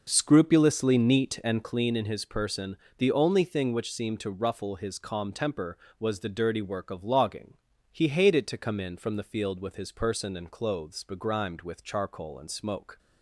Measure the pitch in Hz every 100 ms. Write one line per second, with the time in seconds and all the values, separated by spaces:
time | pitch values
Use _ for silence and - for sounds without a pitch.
0 | - - - 151 160 160 151 - 131 127
1 | 117 135 135 - 117 113 - 120 120 117
2 | 107 107 - 107 104 - 95 98 _ _
3 | 127 135 165 196 175 151 131 117 - -
4 | 113 110 110 95 117 - 101 95 101 -
5 | - 107 101 - 151 147 87 - - _
6 | 110 101 110 98 113 110 95 95 - 92
7 | 101 131 110 - - _ _ _ _ -
8 | 160 147 202 156 107 - 120 107 92 87
9 | 110 104 - 110 101 92 95 - 95 -
10 | 113 110 104 90 87 - 113 92 78 -
11 | - 92 110 107 98 82 87 80 - 104
12 | 98 - 80 67 78 - 107 98 - -
13 | _ _